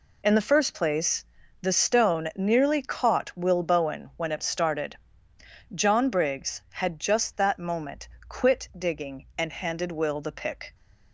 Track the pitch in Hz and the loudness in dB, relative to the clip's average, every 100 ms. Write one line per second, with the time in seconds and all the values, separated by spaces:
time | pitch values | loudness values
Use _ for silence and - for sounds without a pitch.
0 | _ _ 208 214 - 294 277 - 165 151 | _ _ 2 2 6 4 4 -2 0 0
1 | 165 - - - - - 185 180 - 240 | -2 -4 -8 -20 -20 -6 -2 0 2 4
2 | 214 165 160 - 196 233 285 302 - - | 4 2 -2 -2 2 4 4 0 -4 0
3 | 240 170 - - 180 180 175 175 160 147 | 2 2 -2 -4 0 2 4 2 2 -4
4 | 139 - 160 151 - - 165 147 147 - | -12 -8 -4 -4 -4 -2 0 0 -6 -10
5 | _ - _ _ - - - 175 208 220 | _ -20 _ _ -20 -20 -14 0 2 4
6 | 262 196 147 135 - - - - 185 156 | 2 0 0 -2 -8 -10 -16 -4 -4 -4
7 | - 220 - - 196 - 175 170 143 143 | 0 0 0 0 -2 0 -4 -6 -6 -12
8 | - - - - 254 262 - 180 180 156 | -16 -20 -16 0 2 2 -4 -6 -4 -4
9 | 139 135 - - 160 - 175 165 175 160 | -8 -12 -12 -6 -6 -4 -6 -4 -4 -2
10 | 156 147 151 - - - - _ _ _ | -2 -2 -6 -6 -8 -8 -16 _ _ _
11 | _ | _